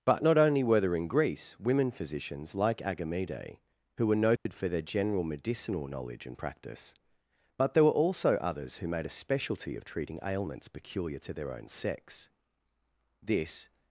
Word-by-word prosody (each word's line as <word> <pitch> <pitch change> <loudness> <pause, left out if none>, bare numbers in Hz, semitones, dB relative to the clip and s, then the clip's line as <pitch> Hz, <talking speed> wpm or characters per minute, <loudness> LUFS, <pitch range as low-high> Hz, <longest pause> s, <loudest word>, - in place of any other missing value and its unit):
But - - +4
not 160 +1 +6
only 150 -3 +7
were 115 -3 +6
there 90 -3 +1
in 85 0 -2
Greece - - +1
women 130 +4 +3
physicians 75 - -7
like 110 +3 +2
Agamede, 90 -1 -5 0.4
who 115 - +2
were 105 - +5
noted 110 -1 +3
for 95 - -3
their 85 -2 -1
general 100 +3 0
medicinal 80 -1 -2
knowledge 65 -3 -9
and 65 - -12
practice, - - -9 0.6
but 135 +1 +2
there 155 -1 +8
were 155 0 +6
also 175 +2 +3
others 75 -7 -4
who 85 - -5
made 80 -2 -3
a - - -1
specialty 135 - -2
of - - -11
treating 80 +1 -7
ailments 95 0 -4
peculiar 80 -7 -7
to - - -7
their - - -7
own - - -11
sex. - - -3 0.9
This 80 +1 +1
95 Hz, 170 wpm, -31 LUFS, 80-115 Hz, 0.9 s, there